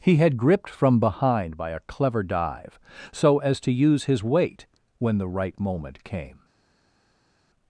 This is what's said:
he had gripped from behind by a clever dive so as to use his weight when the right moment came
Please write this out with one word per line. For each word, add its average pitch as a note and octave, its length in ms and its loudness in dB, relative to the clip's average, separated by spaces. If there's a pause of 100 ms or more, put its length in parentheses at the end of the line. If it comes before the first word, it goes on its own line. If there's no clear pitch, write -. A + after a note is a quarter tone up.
he F3+ 160 4
had D3+ 180 4
gripped C#3 340 0
from B2+ 300 4
behind G#2+ 560 0
by E2 140 -8
a D#2+ 120 -8
clever A#2+ 420 -4
dive E2+ 560 -6 (340)
so D3 240 4
as C#3 240 -2
to C3 100 -2
use C#3+ 340 2
his B2 180 0
weight C#3 420 -2 (320)
when A2 220 0
the F#2+ 100 -4
right F#2+ 300 -4
moment F2 440 -6
came D2 360 -10 (1300)